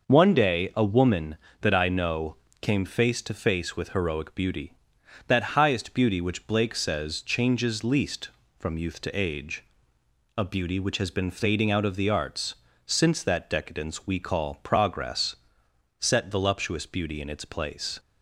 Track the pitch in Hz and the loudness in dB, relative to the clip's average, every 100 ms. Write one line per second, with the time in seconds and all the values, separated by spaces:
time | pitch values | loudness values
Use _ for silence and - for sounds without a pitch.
0 | - 139 190 156 98 85 92 - 107 117 | 8 8 8 6 4 2 -2 0 4 6
1 | 131 92 78 80 - _ 107 92 90 92 | 6 4 -2 -10 -18 _ 2 4 2 2
2 | 85 80 80 - _ _ - 101 92 - | 0 -2 -4 -10 _ _ 0 0 0 2
3 | 120 120 - 107 117 92 82 - 85 98 | 2 0 -8 -2 0 0 -4 -6 -4 -2
4 | 85 80 80 - 92 82 69 _ _ _ | -2 -2 -6 -4 -4 -4 -10 _ _ _
5 | _ - - 120 113 - 151 120 - - | _ -20 0 2 2 4 4 2 -2 2
6 | 123 92 90 85 - 110 123 - - 76 | 2 2 -2 -6 -2 0 0 -2 -4 -4
7 | 76 78 - - 123 123 120 107 113 143 | -4 -8 -4 0 2 2 0 -2 0 0
8 | 87 - - _ _ _ 87 80 82 - | 0 -6 -14 _ _ _ -6 -4 -6 -6
9 | - 98 92 73 76 - _ _ _ _ | -6 -2 -2 -4 -8 -12 _ _ _ _
10 | _ _ _ - 101 98 87 95 95 - | _ _ _ -4 -2 -2 -2 -2 -2 -2
11 | 92 - 92 - 107 104 110 104 104 95 | -2 -2 -4 0 0 2 2 2 0 0
12 | 98 101 69 - - - _ _ - - | 0 0 -2 -6 -10 -10 _ _ -4 2
13 | 165 160 - 87 - 80 - 76 78 - | 2 2 0 -2 -2 -4 -4 -8 -8 -6
14 | - 95 - 87 73 71 - 98 101 - | -4 -4 0 -2 -2 -8 0 2 2 -2
15 | 62 - - - _ _ _ _ _ _ | -8 -4 -4 -6 _ _ _ _ _ _
16 | - 123 95 101 98 98 - 80 - 95 | 0 0 0 0 0 0 -4 -6 -6 -6
17 | 80 76 71 76 - - 76 71 - - | -4 -6 -8 -8 -8 -6 -6 -6 -10 -10
18 | _ _ | _ _